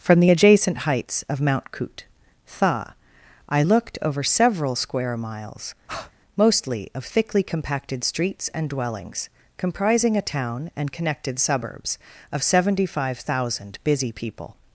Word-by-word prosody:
From 175 -1 +6
the 175 +1 +7
adjacent 200 +1 +7
heights 135 -7 -1
of 140 0 -4
Mount 135 -2 -1
Coot - - -9 0.5
tha, - - 0 0.6
I 145 0 +3
looked 225 +10 +2
over 145 -2 -2
several 155 - +3
square 125 -1 -2
miles, 110 -2 -9 0.6
mostly 170 - +2
of 130 -1 -8
thickly 220 -2 +1
compacted 140 -7 -5
streets 185 +4 -1
and 160 -1 -3
dwellings, 120 -8 -6 0.3
comprising 215 +5 +1
a - - +1
town 135 0 -5
and 145 -1 -4
connected 150 -5 -4
suburbs 130 -6 0 0.4
of 145 -2 -1
seventy 190 +1 +4
five 130 -4 -3
thousand 120 -7 -4
busy 135 -5 +1
people. 110 0 -11
145 Hz, 135 wpm, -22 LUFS, 125-180 Hz, 0.6 s, the